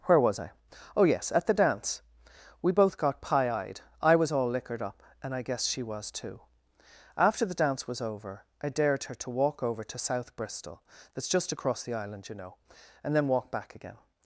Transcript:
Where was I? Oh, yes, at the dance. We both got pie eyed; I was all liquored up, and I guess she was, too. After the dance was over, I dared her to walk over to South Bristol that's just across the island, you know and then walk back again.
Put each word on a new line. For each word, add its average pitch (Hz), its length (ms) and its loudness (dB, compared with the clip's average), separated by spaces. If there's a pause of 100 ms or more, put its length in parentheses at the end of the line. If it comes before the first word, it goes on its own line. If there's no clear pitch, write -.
Where 175 140 8
was 113 200 4
I? 80 120 -8 (460)
Oh, 208 60 6
yes, 131 280 2
at 131 140 2
the 220 80 2
dance. 175 480 0 (600)
We 175 100 2
both 190 260 4
got 143 240 -2
pie 135 300 2
eyed; 101 300 -6 (200)
I 165 140 8
was 160 160 2
all 131 180 2
liquored 120 320 -4
up, 101 220 -8 (180)
and 131 140 -6
I 127 80 -6
guess 120 240 -4
she - 160 -4
was, 107 260 -8
too. 104 320 -10 (760)
After 202 300 4
the 180 80 -6
dance 143 340 0
was 123 140 -6
over, 107 440 -8 (160)
I 147 80 -4
dared 143 360 2
her 127 100 -10
to - 140 -10
walk 135 320 0
over 113 220 -2
to - 160 -12
South - 360 -4
Bristol - 460 -10 (320)
that's - 140 -8
just - 240 0
across 135 320 -2
the 120 100 -6
island, 101 360 -8
you 110 60 -10
know 92 200 -12 (480)
and 147 120 -2
then 147 120 2
walk 127 240 0
back 107 240 -6
again. 98 220 -14 (280)